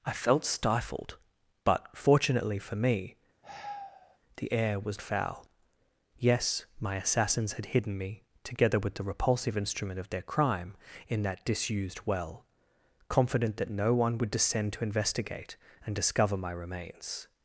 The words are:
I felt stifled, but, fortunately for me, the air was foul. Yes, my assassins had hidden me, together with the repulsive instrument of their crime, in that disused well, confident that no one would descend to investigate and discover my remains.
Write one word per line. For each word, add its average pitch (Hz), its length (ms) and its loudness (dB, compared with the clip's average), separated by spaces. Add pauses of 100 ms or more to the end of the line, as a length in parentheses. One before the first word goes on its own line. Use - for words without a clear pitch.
I 107 100 -4
felt 139 320 4
stifled, - 720 -2 (460)
but, - 300 4
fortunately 123 640 4
for - 180 -6
me, 107 420 0 (1200)
the - 140 -6
air 110 260 0
was 101 240 -6
foul. 95 460 -4 (720)
Yes, - 480 2 (140)
my 98 160 -2
assassins 107 580 0
had 107 120 -6
hidden 104 300 2
me, 95 280 -8 (200)
together 110 340 4
with 101 180 0
the 98 80 -6
repulsive 110 520 0
instrument 101 420 -4
of 90 120 -8
their 92 120 -4
crime, 92 540 0 (320)
in 110 140 0
that 98 240 -4
disused 101 580 -2
well, 90 400 -4 (640)
confident 117 480 2
that 104 140 -4
no 104 240 2
one 117 240 2
would 110 120 0
descend 107 440 0
to - 100 -4
investigate - 720 -4 (300)
and 104 100 -2
discover 101 400 2
my 92 140 -4
remains. 87 760 -8 (200)